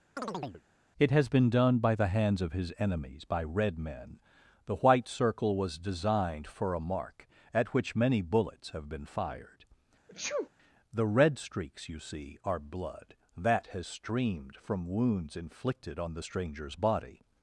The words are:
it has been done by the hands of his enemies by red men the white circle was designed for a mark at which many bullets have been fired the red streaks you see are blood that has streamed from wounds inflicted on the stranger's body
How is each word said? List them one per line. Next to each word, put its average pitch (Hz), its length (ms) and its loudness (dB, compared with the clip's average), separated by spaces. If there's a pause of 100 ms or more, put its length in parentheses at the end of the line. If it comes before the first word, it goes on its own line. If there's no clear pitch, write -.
(960)
it 139 140 4
has 143 160 6
been 127 220 6
done 123 300 6
by 113 180 4
the 104 100 2
hands 101 340 4
of 87 120 -2
his 92 260 -2
enemies 78 460 -4
by 85 180 -2
red 87 340 0
men 69 440 -10 (440)
the 101 120 -4
white 131 320 6
circle 110 480 2
was 92 200 0
designed 87 720 -2
for 95 260 -4
a 85 60 -2
mark 80 480 -6 (260)
at - 200 2
which 123 240 0
many 117 240 4
bullets 95 480 -2
have 76 180 -10
been 73 180 -10
fired - 600 -10 (1300)
the 110 140 0
red 127 320 4
streaks - 500 -10
you 82 100 -10
see 71 460 -12
are 92 140 -2
blood 76 580 -10 (180)
that 107 340 0
has 90 180 -8
streamed 104 680 -4
from 90 320 -4
wounds 98 460 0
inflicted 85 640 -6
on 85 140 -4
the 80 100 -6
stranger's 78 560 -6
body 107 460 0 (220)